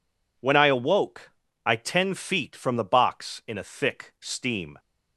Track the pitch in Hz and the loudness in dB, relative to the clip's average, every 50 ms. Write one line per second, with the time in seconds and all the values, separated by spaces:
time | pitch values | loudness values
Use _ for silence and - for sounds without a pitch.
0 | _ _ _ _ _ _ _ _ - 127 143 143 147 147 135 123 120 147 190 202 | _ _ _ _ _ _ _ _ 0 2 4 6 6 6 4 2 2 2 2 2
1 | - 113 _ - - _ _ _ _ _ _ _ _ 113 117 117 _ - - 175 | 0 -2 _ -20 -20 _ _ _ _ _ _ _ _ 0 0 0 _ -2 0 0
2 | 190 196 185 - - - 190 180 120 - - - - 135 123 117 107 90 - 127 | 0 0 -4 -6 -6 -4 -4 -4 -4 -6 -12 -6 -4 -2 -2 -2 0 2 4 4
3 | 120 92 - _ - - - - _ - 110 98 85 - - - 143 120 - - | 4 4 0 _ -16 -16 -16 -14 _ -10 -10 -10 -10 -12 -6 -2 -2 -2 -2 -4
4 | - - _ _ - - - - - 127 117 98 82 73 73 - _ _ _ _ | -20 -20 _ _ -12 -12 -10 -6 -6 -4 -4 -4 -6 -10 -14 -20 _ _ _ _
5 | _ _ _ | _ _ _